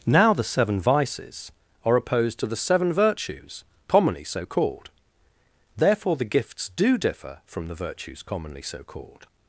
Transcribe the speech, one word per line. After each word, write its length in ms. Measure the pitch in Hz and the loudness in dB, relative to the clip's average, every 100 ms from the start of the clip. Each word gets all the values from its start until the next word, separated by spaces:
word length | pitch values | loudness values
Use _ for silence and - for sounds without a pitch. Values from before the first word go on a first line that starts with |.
Now 280 | - 151 220 | 6 6 6
the 100 | 175 | 4
seven 360 | 113 - 110 98 | 0 0 2 2
vices 720 | 101 147 139 - 85 - - _ _ _ | 2 2 0 -6 -12 -16 -18 _ _ _
are 120 | 113 120 | 2 2
opposed 440 | - 123 117 - | 2 0 0 -2
to 60 | 117 | -6
the 100 | 113 | -4
seven 360 | - 180 175 | 0 2 2
virtues, 720 | 165 214 - - 67 - - _ _ - | 2 0 0 -10 -12 -14 -18 _ _ 4
commonly 360 | 202 165 78 | 4 4 -2
so 220 | 76 92 87 | -6 -8 -4
called. 440 | - 127 64 - _ _ _ _ _ _ _ _ - | -2 -2 -4 -18 _ _ _ _ _ _ _ _ 0
Therefore 400 | 170 208 190 151 | 2 2 0 -2
the 80 | |
gifts 460 | 110 139 - - - - | 2 0 0 -10 -10 0
do 220 | 220 247 | 2 4
differ 400 | 120 - 67 69 _ | 0 -4 -14 -16 _
from 220 | 92 82 | -8 -8
the 60 | |
virtues 480 | 82 85 - - 65 | -6 -8 -8 -14 -14
commonly 400 | - 95 78 69 | -8 -8 -8 -12
so 220 | - 69 | -12 -12
called. 420 | - - - - - _ | -14 -14 -16 -20 -20 _